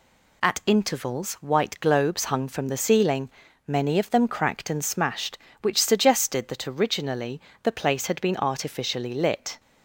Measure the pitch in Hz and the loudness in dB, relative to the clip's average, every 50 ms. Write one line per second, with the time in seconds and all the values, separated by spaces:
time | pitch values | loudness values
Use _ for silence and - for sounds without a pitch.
0 | _ _ _ _ _ _ _ _ - 185 - - _ - 214 214 196 - 160 131 | _ _ _ _ _ _ _ _ -2 0 0 0 _ 2 4 4 2 0 -4 -4
1 | - 127 123 143 190 - - - - 143 151 151 143 - - - - 160 151 143 | -4 -4 -4 -4 -6 -8 -10 -10 -2 2 2 2 2 0 -6 0 2 4 4 6
2 | 139 151 175 - - - 139 131 135 131 - - 135 135 135 127 - - 220 220 | 4 2 0 -2 -2 -2 -2 -2 -2 -4 -4 -4 -4 -4 -4 -4 2 4 4 4
3 | 208 160 135 135 135 131 _ - - - _ _ _ - 143 143 139 143 151 185 | 4 2 2 0 -4 -8 _ -20 -20 -20 _ _ _ -2 0 0 2 2 2 2
4 | 208 - - 240 240 233 - - 160 135 - - - - 156 151 143 - - 185 | 2 2 2 2 2 2 0 -2 -2 -2 -2 -4 -6 -6 -4 -4 -4 -4 -2 -2
5 | 165 135 - - - - - - - - - _ - 208 202 - - - 220 202 | -2 -2 -2 -6 -8 -8 -10 -14 -20 -20 -20 _ -4 -2 0 0 2 2 2 6
6 | - 269 247 - - - - 131 123 - 139 - - 139 127 143 208 233 - - | 6 4 6 4 0 -2 -2 -4 -4 -4 -8 -8 -6 -8 -2 -2 -2 -2 0 -4
7 | 143 139 127 123 120 120 131 151 - - - _ - 226 - - - 147 139 131 | -2 -4 -4 -4 -6 -8 -8 -10 -14 -20 -20 _ -4 -4 -4 0 0 0 0 0
8 | - - 175 - - 185 185 - 139 135 135 - - 143 - - 127 - - 127 | -2 -4 -2 -2 0 -2 0 0 0 -2 -2 -4 -6 -8 -6 -6 -6 -4 -4 -4
9 | 123 123 120 135 170 156 117 - _ - - - _ _ _ _ | -4 -4 -2 0 0 0 0 -2 _ -12 -12 -12 _ _ _ _